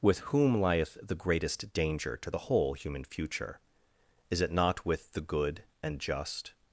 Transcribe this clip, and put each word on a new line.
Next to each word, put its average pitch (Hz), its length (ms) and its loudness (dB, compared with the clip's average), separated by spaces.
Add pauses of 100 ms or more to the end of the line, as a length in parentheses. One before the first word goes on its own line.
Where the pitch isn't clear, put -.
With 98 180 6
whom 139 400 4
lieth 85 420 2
the 98 140 -4
greatest 82 580 -2
danger 78 440 -2
to - 140 -8
the 85 80 -4
whole 82 360 2
human 69 300 -6
future? - 560 -8 (720)
Is 87 100 0
it 82 120 2
not 90 320 2
with - 280 -2
the 90 80 -4
good 73 420 -2 (200)
and 76 160 -6
just? - 540 -6 (200)